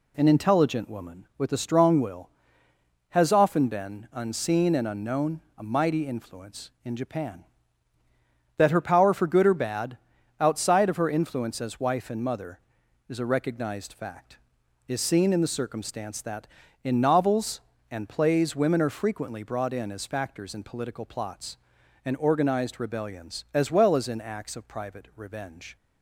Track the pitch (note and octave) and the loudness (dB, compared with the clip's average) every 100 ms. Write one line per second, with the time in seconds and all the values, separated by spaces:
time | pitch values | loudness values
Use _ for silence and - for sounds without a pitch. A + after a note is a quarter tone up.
0 | _ - D3+ D3+ - F#3+ C#3+ A#2+ G2+ G#2 | _ 2 4 6 6 4 4 0 -8 -12
1 | F2+ F2+ - - C3+ C#3 - E3 E3 D#3+ | -12 -16 -20 -8 -4 -4 2 6 6 6
2 | A2 F2+ - _ _ _ _ _ _ _ | 0 -6 -18 _ _ _ _ _ _ _
3 | _ F3 E3 G3+ G3 D#3+ B2+ G#2+ G2 G#2 | _ 2 4 6 4 4 0 -2 -10 -14
4 | A2+ B2 A2+ A2 - E3+ F3 D3+ A2+ G#2 | -14 -10 -8 -6 0 2 4 2 -2 -4
5 | G#2+ C3+ D3+ D#3+ _ - G#2+ C3 E3 D#3 | -4 -2 -4 -6 _ -16 -4 0 0 0
6 | C#3+ A#2+ - F#2 G2 - - _ B2 A#2 | -4 -8 -10 -18 -18 -18 -20 _ -10 -8
7 | C3 D#3+ C#3 F2+ F2 _ _ _ _ _ | -8 -8 -8 -12 _ _ _ _ _ _
8 | _ _ _ _ _ - D3+ E3+ - F3 | _ _ _ _ _ 2 4 4 4 4
9 | G3 F#3 F3 F3+ G3 F3 A2+ G#2+ A#2 A#2 | 6 4 2 4 4 2 -2 -4 -6 -10
10 | _ _ _ _ D#3 D#3 - F3+ G#3 E3+ | _ _ _ _ 0 2 2 4 4 0
11 | E3 D3+ E3 C3+ A2+ - A2+ - B2+ B2+ | 0 0 -2 -2 -6 -6 -10 -4 -4 -4
12 | - A2+ B2 A#2 F2 F#2 _ _ _ _ | -6 -6 -4 -4 -8 -16 _ _ _ _
13 | _ A#2+ A#2+ B2+ - A#2 A2+ G2+ - - | _ -6 0 0 0 -6 -6 -6 -12 -12
14 | G#2 F2 _ - _ _ _ _ - B2 | -12 -12 _ -20 _ _ _ _ -8 -6
15 | - E3+ F#3+ F3+ D#3+ - A#2+ A2 - A2+ | 2 4 4 2 0 -2 -6 -6 -10 -10
16 | G#2+ - A#2 G#2 - - _ _ C3+ B2 | -10 -10 -10 -12 -14 -20 _ _ -2 2
17 | C3+ E3+ F#3+ G#3+ G#3+ - _ _ _ A2+ | 6 6 4 0 -2 -12 _ _ _ -10
18 | G#2 - D#3 E3 D#3+ C#3 D3 F3+ D3 - | -8 0 2 2 0 0 2 2 0 0
19 | G#3 - B2 A2 G#2 B2 B2+ B2+ G#2 G2 | -4 -2 -8 -8 -6 -4 -4 -4 -6 -8
20 | - C#3 C3+ - G2 G#2+ G2 A#2+ A#2+ A#2 | -8 -6 -6 -10 -12 -12 -12 -10 -8 -10
21 | A2 - G2+ - - - _ _ _ _ | -10 -8 -8 -10 -16 -16 _ _ _ _
22 | C3 C3+ D3+ D#3 C#3+ B2+ B2 - A2+ A2+ | -8 0 0 2 0 0 -4 -6 -8 -6
23 | G#2+ F#2 E2+ - - D3 C#3 E3+ A3 D3 | -8 -12 -14 -16 -4 -2 2 4 4 4
24 | A#2+ A2+ A2 G#2+ - A#2+ - A2+ G#2 G2 | -2 -8 -8 -12 -12 -16 -12 -12 -12 -14
25 | G#2+ - G2+ G#2+ F#2+ E2+ - - _ _ | -20 -18 -14 -12 -14 -16 -20 -20 _ _